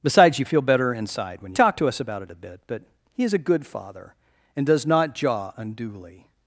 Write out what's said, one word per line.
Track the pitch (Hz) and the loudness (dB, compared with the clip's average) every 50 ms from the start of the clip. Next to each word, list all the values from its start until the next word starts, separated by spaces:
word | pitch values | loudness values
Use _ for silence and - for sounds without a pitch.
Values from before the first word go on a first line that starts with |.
| - | -2
Besides, | 147 - 208 180 170 139 - | 4 8 8 8 8 6 0
you | 131 | -4
feel | - 160 151 | 0 0 0
better | 135 127 131 127 131 123 120 | 2 2 2 2 2 -2 -2
inside | 113 110 98 - - 101 92 90 - | -4 -6 -8 -8 -8 -8 -8 -10 -14
when | 98 95 | -14 -6
talked | 92 - 240 214 - - | 2 2 4 4 4 0
to | 160 | -2
us | 131 - - | -2 -2 -4
about | 113 110 107 98 | -8 -8 -8 -10
it | 95 87 | -10 -14
a | 87 | -16
bit, | 85 95 92 90 - _ | -18 -18 -18 -18 -20 _
but | _ 120 104 - _ _ _ _ _ | _ -12 -12 -12 _ _ _ _ _
he | _ - 254 | _ -4 -2
is | 226 202 | 0 0
a | |
good | 185 139 175 175 160 135 | 0 2 2 0 0 0
Father | - - 101 95 98 98 95 92 - _ _ _ _ _ _ _ _ _ | -8 -14 -14 -14 -14 -18 -18 -20 -20 _ _ _ _ _ _ _ _ _
and | 143 139 | -2 2
does | 147 156 151 - | 2 2 2 4
not | 151 160 160 160 151 120 | 2 4 4 2 0 -4
jaw | - 147 135 117 104 98 95 - | -4 -2 -2 -2 -2 -6 -10 -12
unduly. | - 110 110 107 113 117 110 104 98 90 85 90 90 _ _ _ _ _ | -12 -12 -12 -10 -10 -10 -12 -12 -14 -18 -20 -20 -20 _ _ _ _ _